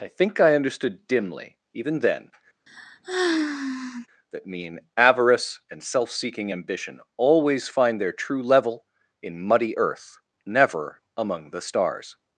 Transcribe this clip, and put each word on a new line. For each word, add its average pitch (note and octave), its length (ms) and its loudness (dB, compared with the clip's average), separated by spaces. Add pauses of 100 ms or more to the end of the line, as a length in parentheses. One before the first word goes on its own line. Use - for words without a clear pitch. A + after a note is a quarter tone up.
I G2+ 60 -14
think G3 340 -2
I D#3 160 6
understood C3+ 520 -4
dimly, F#2+ 500 -2 (160)
even C#3+ 260 -4
then, F2 300 0 (2000)
that - 160 -12
mean F2 320 -10 (200)
avarice B2 600 4 (120)
and D#2 120 -16
self B2 280 -2
seeking G#2 420 -6
ambition F2+ 500 -8 (160)
always C#3+ 520 2
find A#2 340 0
their F#2 100 -2
true C3+ 300 -6
level A#2+ 440 2 (360)
in F2 180 -10
muddy A2 380 2
earth, - 400 -4 (300)
never G2+ 540 0 (140)
among E2+ 360 -6
the F2 100 -10
stars. - 540 -4 (220)